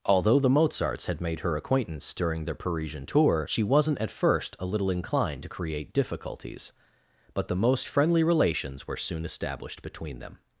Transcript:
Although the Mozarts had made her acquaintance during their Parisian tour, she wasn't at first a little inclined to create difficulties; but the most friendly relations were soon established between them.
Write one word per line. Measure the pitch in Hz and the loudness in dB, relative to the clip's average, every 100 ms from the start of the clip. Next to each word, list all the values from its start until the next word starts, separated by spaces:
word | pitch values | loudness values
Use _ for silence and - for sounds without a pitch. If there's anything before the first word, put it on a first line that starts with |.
Although | - 95 95 135 | 4 4 6 4
the | 131 | 4
Mozarts | 139 160 - 76 62 | 4 2 0 -2 -2
had | - 82 | -4 -2
made | 85 82 | -2 -2
her | 90 | -2
acquaintance | 78 - 135 117 76 - | -2 0 0 0 -6 -6
during | - 85 80 | -2 -2 0
their | 80 | -4
Parisian | 76 90 82 78 73 | -4 -2 -2 -4 -6
tour, | 67 147 147 80 76 | 0 4 4 2 0
she | - | 0
wasn't | 104 143 151 147 | 2 2 2 -2
at | 107 | -4
first | - 170 82 - - | 0 2 2 -2 -6
a | |
little | 92 101 95 | -4 0 0
inclined | 90 - 143 92 69 | 0 0 0 0 -4
to | - | -8
create | - 82 76 73 | -6 -4 -4 -2
difficulties; | - 127 - - 53 57 55 - _ _ _ _ _ _ | -2 -2 -4 -6 -8 -10 -10 -12 _ _ _ _ _ _
but | - 98 | -4 0
the | |
most | 92 117 135 - | 2 4 2 2
friendly | - 160 170 | 2 4 4
relations | 160 165 95 78 69 69 - | 4 4 4 2 -4 -8 -6
were | 67 | -6
soon | - 80 | -2 -2
established | 80 - 73 65 55 - | -4 -4 -4 -4 -8 -10
between | - - 80 64 | -12 -10 -10 -8
them. | - - _ _ | -12 -16 _ _